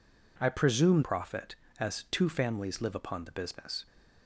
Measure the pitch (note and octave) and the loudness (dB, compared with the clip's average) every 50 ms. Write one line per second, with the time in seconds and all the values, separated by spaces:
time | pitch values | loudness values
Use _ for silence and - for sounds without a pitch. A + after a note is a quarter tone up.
0 | _ _ _ _ _ _ _ - C3 B2+ - - - C#3 A2+ A#2+ D#3+ F3+ F#3 E3 | _ _ _ _ _ _ _ -2 -2 0 2 4 2 2 4 6 6 6 6 6
1 | - - G2 F2+ F2 - - G2 - - - _ _ _ _ - A#2 G#2 - - | 4 2 0 -4 -2 -6 -8 -10 -10 -10 -20 _ _ _ _ -4 -4 -4 -4 -8
2 | - _ - - F#3 E3 - - B2+ A#2 A2+ G2+ G2 F#2+ - - A2+ G#2+ G2 G2 | -6 _ 0 0 0 2 2 0 -2 -2 -2 -4 -4 -6 -4 -4 -4 -4 -4 -6
3 | - - G2 F2 E2 - - - F2+ E2+ - - - - - - - - _ - | -6 -6 -8 -8 -8 -8 -8 -8 -8 -8 -10 -14 -12 -10 -10 -10 -10 -12 _ -20
4 | _ _ _ - _ | _ _ _ -20 _